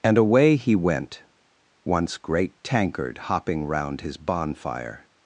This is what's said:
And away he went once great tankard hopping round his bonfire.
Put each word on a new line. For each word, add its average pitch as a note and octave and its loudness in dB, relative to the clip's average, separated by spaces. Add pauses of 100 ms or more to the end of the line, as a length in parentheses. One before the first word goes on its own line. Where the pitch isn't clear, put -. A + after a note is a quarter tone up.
And A2 4
away B2+ 6
he A#2 2
went E2+ -2 (640)
once F2 -2
great - -4
tankard E2+ -4
hopping F2 -2
round D2 -4
his D2 -10
bonfire. D2 -6 (180)